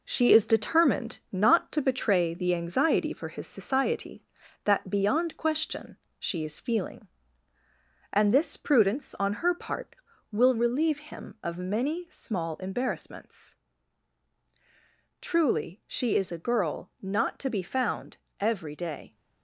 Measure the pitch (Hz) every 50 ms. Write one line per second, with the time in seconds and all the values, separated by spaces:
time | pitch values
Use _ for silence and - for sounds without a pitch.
0 | _ - - - 240 240 240 226 - - 226 220 - - - 320 339 285 170 -
1 | - - - - _ _ - 185 202 226 311 339 - _ - 311 262 277 254 -
2 | - - 196 180 175 165 170 175 180 180 175 170 170 170 - 254 294 330 269 180
3 | - 147 - - - 160 - - 170 - - - - - 269 269 269 214 160 -
4 | - - - - _ _ _ _ - - _ _ _ - 202 - - 180 180 202
5 | 196 202 262 311 349 330 - - - 320 311 - - - - - - - - _
6 | _ _ _ _ - - - 160 156 151 - - - - 233 214 165 - - -
7 | - _ _ _ _ _ _ _ _ _ _ _ _ _ _ _ _ _ _ _
8 | _ _ - 208 214 208 202 285 339 - - - _ - 294 247 196 196 220 294
9 | - - - - 196 196 208 220 330 349 349 349 - - - - - _ - _
10 | _ _ _ _ _ _ - 208 247 262 247 220 240 240 240 277 320 320 294 -
11 | - - - - - - - _ - 170 165 175 180 185 196 226 254 285 320 359
12 | 349 _ - - - - 214 180 165 170 160 - - 190 185 240 262 240 180 -
13 | - - - 92 - _ - - - - - _ _ _ _ _ _ _ _ _
14 | _ _ _ _ _ _ _ _ _ _ _ _ _ _ _ _ _ _ _ _
15 | _ _ _ _ - - - 339 320 269 190 156 - 151 180 _ _ _ - -
16 | 254 233 202 196 196 - 180 165 _ 240 247 233 180 156 - - 185 _ _ _
17 | - 190 196 202 - - - _ - 269 214 196 175 - - 262 247 190 156 127
18 | 120 - - _ _ _ _ _ 196 220 226 175 180 151 147 - 175 170 147 -
19 | - - _ _ _ _ _ _